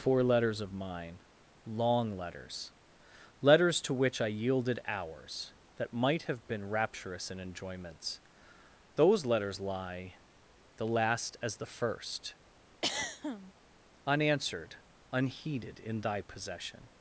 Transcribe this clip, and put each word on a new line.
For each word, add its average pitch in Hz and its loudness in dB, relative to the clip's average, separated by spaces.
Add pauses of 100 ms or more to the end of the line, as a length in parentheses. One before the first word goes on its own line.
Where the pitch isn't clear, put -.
Four 131 6
letters 117 4
of 98 -6
mine, 90 -8 (440)
long 117 2
letters, 85 -8 (680)
letters 160 8
to - -4
which 127 2
I 113 2
yielded 120 0
hours 80 -8 (240)
that - -4
might 131 2
have 127 -6
been 101 -4
rapturous 107 -4
in 92 -8
enjoyments, 92 -10 (760)
those 170 6
letters 101 2
lie, 92 -6 (640)
the 113 -2
last 113 0
as 117 -2
the - -8
first, - -6 (1700)
unanswered, 143 0 (340)
unheeded 127 -2
in 113 -4
thy 104 0
possession. - -10 (120)